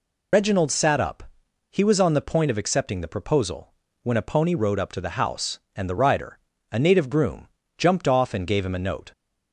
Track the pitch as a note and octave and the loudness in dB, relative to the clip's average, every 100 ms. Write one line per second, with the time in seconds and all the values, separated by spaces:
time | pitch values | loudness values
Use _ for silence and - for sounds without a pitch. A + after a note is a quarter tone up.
0 | _ _ _ G3 G#3 G3 D3+ - D#3 D3 | _ _ _ 2 4 2 2 2 0 2
1 | E2 - - _ _ _ _ - G3+ F#3+ | -2 -6 -20 _ _ _ _ 0 2 4
2 | F3+ D3 - E3 D3+ G#2+ - C#3+ - F#2+ | 4 2 0 -2 0 -2 -2 -4 -2 -8
3 | E2 G#2 - D3+ F#2 D#2+ - _ _ _ | -6 -10 0 0 0 -6 -14 _ _ _
4 | A#2+ A#2 - D3+ E3 E3 G#2 G2 F2+ - | -2 -2 0 0 0 0 0 0 -4 -6
5 | F2 B2+ G#2+ B1 - - _ - F#2 F#2 | -6 -2 -4 -4 -10 -10 _ -8 -6 0
6 | C3+ F#2+ - - _ _ _ A2 D#3+ F#3 | 2 0 -4 -18 _ _ _ 0 4 4
7 | C3 D3 A#2+ C2+ - _ _ _ E3 F#3 | 2 0 -2 -4 -16 _ _ _ 0 2
8 | - B2+ B2+ G2+ F2+ G2+ F#2+ F#2 F#2 E2 | 2 2 0 -4 -2 -2 0 -4 -4 -6
9 | - _ _ _ _ | -10 _ _ _ _